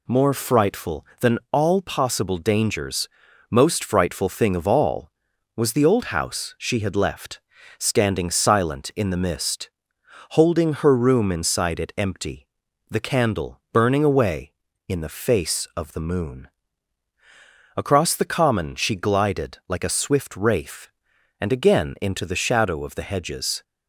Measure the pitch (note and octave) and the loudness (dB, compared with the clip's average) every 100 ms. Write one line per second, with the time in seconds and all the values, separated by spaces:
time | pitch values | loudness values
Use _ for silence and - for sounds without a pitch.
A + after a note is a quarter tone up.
0 | - B2 C#3 C3 - B2 G2+ - - D2 | 0 2 2 0 2 4 4 -2 -8 -10
1 | _ _ A#2+ A#2 _ C#3 D#3+ F#3+ - - | _ _ 0 0 _ 0 2 0 -2 -2
2 | B2+ - F#2+ F#2 F#2+ G#2+ A2 E2 C2+ - | -2 -2 -4 -2 0 2 0 -2 -6 -6
3 | - _ _ _ _ A2 D#3+ - - G2+ | -8 _ _ _ _ 4 4 2 0 2
4 | F2+ - F#2+ - A2+ F2+ F2 C3 G#2 G#1 | 2 0 -4 0 0 0 2 2 2 -2
5 | - _ _ _ _ - A#2 D3+ D3 A#3 | -10 _ _ _ _ -4 -2 2 4 4
6 | - E2+ B1+ - - - - A#2+ G2+ F#2 | 0 -4 -4 -8 -12 -10 -4 -2 -2 0
7 | F#2 - - - _ _ - - - - | -2 -4 -16 -18 _ _ -20 -6 0 2
8 | G2+ F#2+ F2 - - G#2 E2 C#2 - - | 2 0 -2 0 4 4 2 -4 -10 -4
9 | G2+ F2+ F2+ D2+ - - - _ _ _ | -2 0 -2 -2 -6 -8 -12 _ _ _
10 | _ - - - E3 E3+ E3 D3 D3+ B2+ | _ -20 -2 4 4 4 0 2 4 4
11 | B2 B2+ G2+ E2+ D#2+ - F2 E2+ D#2+ - | 4 2 2 -2 -2 -2 -2 -2 -6 -4
12 | G2 F2 D#2 C2 _ _ _ _ _ G#2+ | -4 -4 -10 -12 _ _ _ _ _ -6
13 | - C3 A#2 F#2 C2 - _ A#2 A#2+ C#3 | -2 0 0 0 -6 -10 _ 2 4 4
14 | D3+ C3+ G#2 D2 C2 _ _ _ - F2+ | 4 4 2 -2 -10 _ _ _ -6 -6
15 | D#2 - - A2+ D#2+ - - - D#2+ - | -6 -6 0 0 0 -6 -6 -8 -8 -6
16 | D#2+ F2+ D#2 C2 - _ _ _ _ _ | -4 -4 -6 -10 -20 _ _ _ _ _
17 | _ _ _ - _ _ _ - - C#3+ | _ _ _ -20 _ _ _ -10 2 2
18 | E3+ - F#3 - D#3 G#2+ D2 C#2 - G2 | 2 -2 -4 0 2 2 -4 -6 -4 -2
19 | G#2 G2 G#2 - C#2+ - - F2+ F2+ - | 0 2 0 -2 -8 -12 -8 -6 -4 -4
20 | - C#3+ - F#2+ A2 F#2+ C#2 - - _ | 0 -2 -2 -2 0 0 -4 -18 -20 _
21 | _ _ _ _ G#2 B2+ G3 E3+ D2+ - | _ _ _ _ -4 2 4 2 0 -4
22 | G2 F#2 E2 F2+ - A#2+ G#2 D#2 C#2+ - | -4 -4 -4 -4 0 2 2 -2 -6 -10
23 | E2 G2 D#2+ C2 - - _ _ | -6 -6 -6 -8 -6 -8 _ _